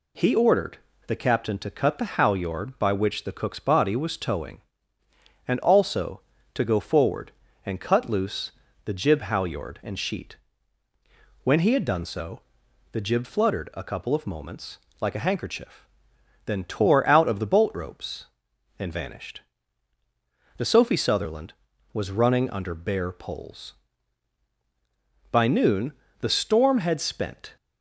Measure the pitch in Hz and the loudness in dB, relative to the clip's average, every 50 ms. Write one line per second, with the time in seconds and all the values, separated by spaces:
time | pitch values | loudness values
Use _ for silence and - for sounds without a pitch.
0 | _ _ _ - - 214 262 220 233 233 160 98 82 - - - _ _ _ _ | _ _ _ 0 0 2 4 4 4 4 4 2 0 -6 -12 -16 _ _ _ _
1 | _ - 113 - - 131 120 117 - - 101 95 - 104 - - - 147 - - | _ -6 -6 0 2 2 2 2 0 -4 -6 -4 -6 -10 -6 0 0 0 0 0
2 | 240 196 - - 147 113 101 95 87 82 80 80 101 127 131 _ 110 98 101 98 | -8 -4 0 2 2 2 2 0 -2 -4 -4 -6 -6 -8 -4 _ 0 0 2 2
3 | 107 104 - - - 101 - - - 104 - - _ - 151 156 110 98 104 127 | 0 0 0 -2 -8 -8 -6 -4 -6 -6 -6 -4 _ 2 2 2 2 2 -2 -2
4 | 156 160 - - - - 104 85 76 53 50 - _ _ _ _ _ _ _ _ | -4 -6 -8 -6 -4 -2 -2 -2 -4 -8 -12 -16 _ _ _ _ _ _ _ _
5 | _ _ _ _ _ _ _ _ _ - 127 - - - 185 202 190 - - 98 | _ _ _ _ _ _ _ _ _ -4 -4 0 4 4 6 6 4 2 -2 -4
6 | 85 - - - _ _ _ _ _ _ _ - 123 104 113 104 - - - 151 | -4 -4 -8 -12 _ _ _ _ _ _ _ -4 0 2 2 0 0 2 4 4
7 | 135 104 90 104 104 - _ _ _ _ _ _ _ 101 95 92 - - 185 214 | 4 4 0 -4 -10 -14 _ _ _ _ _ _ _ -6 -6 -6 0 2 2 2
8 | - - 110 98 95 104 - - - - _ _ _ _ _ _ _ - 101 92 | 2 0 -2 -2 -2 -2 -6 -10 -10 -10 _ _ _ _ _ _ _ -8 -8 -2
9 | - 143 156 139 101 95 110 98 92 90 76 73 53 57 - - - 110 98 - | 2 2 2 2 2 -2 -2 -2 0 -2 -4 -6 -8 -10 -12 -12 -10 -10 -8 -6
10 | - - 110 - - - - _ _ _ _ _ _ _ _ _ _ _ _ _ | -6 -6 -6 -8 -8 -14 -20 _ _ _ _ _ _ _ _ _ _ _ _ _
11 | _ _ _ _ _ _ _ _ _ 127 - 156 165 214 254 277 175 - 98 87 | _ _ _ _ _ _ _ _ _ 2 2 4 4 2 2 2 0 -2 -2 -4
12 | 85 - - 90 80 85 95 - _ _ _ _ _ _ _ _ _ _ - 113 | -4 -6 -8 -8 -8 -8 -10 -14 _ _ _ _ _ _ _ _ _ _ -6 -6
13 | 101 98 117 120 123 - - 202 220 220 135 85 78 - - - 92 - 104 90 | -2 0 -2 -2 -2 -2 -2 0 0 2 0 -2 -6 -8 -10 -12 -8 -6 -8 -6
14 | - 120 147 - - 101 82 78 71 80 101 - - - - _ _ _ _ _ | -2 -2 -2 -2 -2 -6 -8 -8 -10 -12 -12 -12 -14 -16 -16 _ _ _ _ _
15 | 113 101 - 110 110 175 202 - - 90 - - - - - - _ _ _ _ | -4 -4 -4 -2 -2 -2 -2 -2 -6 -8 -10 -12 -12 -16 -20 -20 _ _ _ _
16 | _ _ _ _ _ _ _ _ _ - 107 98 92 - - - 110 180 151 135 | _ _ _ _ _ _ _ _ _ -4 -4 -4 -4 -8 0 2 4 6 6 4
17 | - - 143 160 165 117 110 98 110 101 185 - 226 - - 87 78 67 - _ | 6 6 4 6 6 4 0 -2 0 2 4 4 4 2 -2 -8 -8 -8 -12 _
18 | - - - - - _ _ _ _ _ _ _ _ _ _ _ 101 87 78 90 | -12 -12 -12 -14 -16 _ _ _ _ _ _ _ _ _ _ _ -8 -6 -4 -6
19 | 73 62 55 55 - - - - _ _ _ _ _ _ _ _ _ _ _ _ | -8 -8 -12 -14 -16 -16 -16 -18 _ _ _ _ _ _ _ _ _ _ _ _
20 | _ _ _ _ _ _ _ _ _ _ _ - 123 - - 226 240 - 208 - | _ _ _ _ _ _ _ _ _ _ _ -6 -2 4 6 4 6 6 2 0
21 | - - 110 98 87 80 78 78 78 - - _ _ _ _ _ _ _ _ 110 | 2 0 0 0 0 -4 -8 -10 -12 -12 -16 _ _ _ _ _ _ _ _ -4
22 | 101 95 95 104 120 123 127 123 131 - - 98 92 90 85 82 85 107 98 95 | -4 -2 2 4 4 4 4 2 0 -2 -4 -6 -6 -6 -8 -6 -4 -2 -2 -2
23 | 90 90 - _ - - 85 - - - - - - - _ _ _ _ _ _ | -2 -4 -6 _ -10 -10 -10 -10 -10 -14 -16 -18 -20 -20 _ _ _ _ _ _
24 | _ _ _ _ _ _ _ _ _ _ _ _ _ _ _ _ _ _ _ _ | _ _ _ _ _ _ _ _ _ _ _ _ _ _ _ _ _ _ _ _
25 | _ _ _ _ _ _ - 117 113 117 151 240 277 139 104 95 110 147 - _ | _ _ _ _ _ _ 2 4 4 6 4 4 4 4 4 2 0 -4 -6 _
26 | _ _ _ _ - 110 - - - - 214 226 262 269 269 240 165 175 165 147 | _ _ _ _ -2 -2 -2 -2 0 2 4 4 6 4 4 2 0 0 -2 -2
27 | - - - - 92 - - _ - - - _ _ _ _ _ | -2 -8 -4 -6 -6 -6 -6 _ -20 -20 -20 _ _ _ _ _